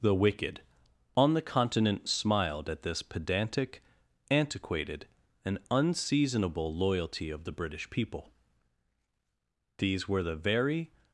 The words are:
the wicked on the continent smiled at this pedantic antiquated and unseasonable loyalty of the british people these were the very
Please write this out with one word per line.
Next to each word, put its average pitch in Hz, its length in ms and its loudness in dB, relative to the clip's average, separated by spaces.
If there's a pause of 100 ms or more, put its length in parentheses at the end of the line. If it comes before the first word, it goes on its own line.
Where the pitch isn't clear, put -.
the 104 140 4
wicked 101 460 0 (540)
on 143 200 6
the 160 80 0
continent 113 640 2
smiled 80 640 0
at 78 140 -6
this 85 180 -4
pedantic 101 800 -2 (480)
antiquated 85 760 -2 (380)
and 98 140 -2 (120)
unseasonable 120 1040 0
loyalty 87 560 0
of 78 140 -8
the 82 80 -8
british 78 380 -8
people - 420 -6 (1500)
these 95 300 0
were 95 160 0
the 82 120 -2
very 123 560 -2 (220)